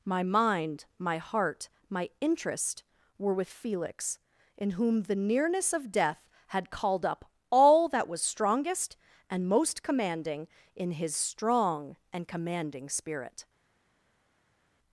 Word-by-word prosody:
My 185 -2 -1
mind, 185 -7 +2
my 170 -2 -2
heart, 210 +4 -2 0.2
my 180 -2 -4
interest 320 +4 -1 0.4
were 200 0 +1
with 190 -1 -2
Felix, 195 -6 -5 0.4
in 200 0 -2
whom 225 +3 +1
the 200 +2 -1
nearness 310 - +2
of 270 -11 -3
death 150 -3 +1 0.2
had 190 -1 -3
called 190 -4 -1
up - - -3 0.2
all 290 +6 +9
that 255 - 0
was 170 -1 -5
strongest 260 - +1 0.3
and 185 -1 -2
most 235 +11 +3
commanding 165 - -2 0.3
in 180 -1 -4
his 165 -2 -4
strong 190 - +1 0.2
and 175 -1 -7
commanding 165 -6 -6
spirit. 155 +2 -5
190 Hz, 125 wpm, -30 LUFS, 170-235 Hz, 0.4 s, all